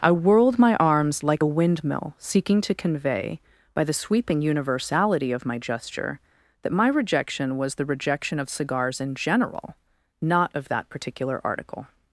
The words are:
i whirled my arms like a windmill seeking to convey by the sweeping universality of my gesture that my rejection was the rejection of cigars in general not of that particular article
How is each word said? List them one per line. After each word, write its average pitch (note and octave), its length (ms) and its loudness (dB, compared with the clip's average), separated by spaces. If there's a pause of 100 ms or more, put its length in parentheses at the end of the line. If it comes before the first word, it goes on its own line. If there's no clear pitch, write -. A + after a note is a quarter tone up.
i E3+ 80 6
whirled G#3+ 460 6
my A#3+ 200 6
arms D3+ 440 4
like D3+ 220 2
a D3+ 60 4
windmill D#3 720 0
seeking G3+ 420 0
to G3+ 120 -4
convey C#3+ 680 -2 (340)
by D#3 80 0
the D#3 100 0
sweeping G3 480 0
universality D3 920 0
of A#2+ 120 -4
my A#2+ 140 -4
gesture - 640 -8 (420)
that - 80 -4
my G#3 160 2
rejection D3+ 680 -2
was C3+ 180 -4
the C#3+ 100 -4
rejection C#3+ 540 -4
of C#3 100 -6
cigars C3 520 -4
in C3+ 160 -6
general - 580 -2 (460)
not F3 340 2
of C#3+ 140 -6
that A#2 200 -4
particular - 540 -6
article - 460 -8 (240)